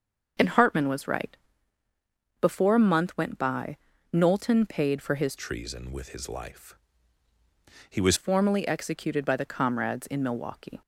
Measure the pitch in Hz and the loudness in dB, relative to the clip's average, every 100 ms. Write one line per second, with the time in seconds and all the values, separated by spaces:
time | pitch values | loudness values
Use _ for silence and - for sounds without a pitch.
0 | _ _ _ - 175 - 240 160 139 135 | _ _ _ 0 2 4 4 4 0 -2
1 | - - - - _ _ _ _ _ _ | -4 -6 -6 -14 _ _ _ _ _ _
2 | _ _ _ _ 175 - 190 233 208 160 | _ _ _ _ 0 2 4 6 6 4
3 | 180 - 160 - 131 127 - 151 _ _ | 0 -4 -6 -2 -4 -4 -8 -12 _ _
4 | _ 170 175 202 - 226 220 - 143 139 | _ 2 4 2 2 2 2 0 0 -2
5 | - 139 139 - - 58 58 64 62 67 | -2 -2 -2 -4 -10 -10 -10 -12 -10 -10
6 | - - 65 60 62 - - - _ _ | -10 -12 -10 -10 -12 -16 -20 -20 _ _
7 | _ _ _ _ _ _ _ - - - | _ _ _ _ _ _ _ -20 -8 2
8 | 95 90 - 190 202 202 - 156 - 165 | 4 4 2 2 4 2 0 -4 -4 -6
9 | 156 147 139 131 139 - 127 120 113 120 | -2 -2 0 -2 -4 -2 0 0 -4 -4
10 | - 139 131 120 110 - - - | -6 -4 -4 -4 -8 -14 -18 -18